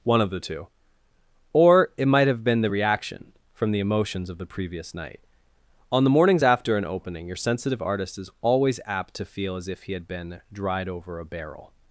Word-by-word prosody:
One 115 -1 +4
of 105 - 0
the 95 0 -6
two. - - -9 0.9
Or 175 +4 +8
it 135 - 0
might 140 0 +6
have 120 -5 0
been 115 -1 +2
the 110 -2 +1
reaction 105 +1 -2 0.2
from 110 -1 -1
the 105 - 0
emotions 100 -3 -2
of 85 - -11
the 95 - -10
previous 90 -2 -9
night. - - -12 0.7
On 130 +2 +4
the 135 - +5
mornings 165 +1 +6
after 125 -3 +4
an 100 - -2
opening 90 -2 -9
your 90 0 -9
sensitive 120 +5 -2
artist 95 -1 -4
is 95 0 -11
always 130 +2 +2
apt - - -6
to - - -7
feel 95 -1 -7
as 90 +1 -10
if 95 - -9
he 95 - -9
had 90 -3 -8
been 85 -1 -11
dried 95 -2 -4
over 85 -1 -10
a 85 - -11
barrel. 80 -1 -13
100 Hz, 205 wpm, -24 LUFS, 90-120 Hz, 0.9 s, Or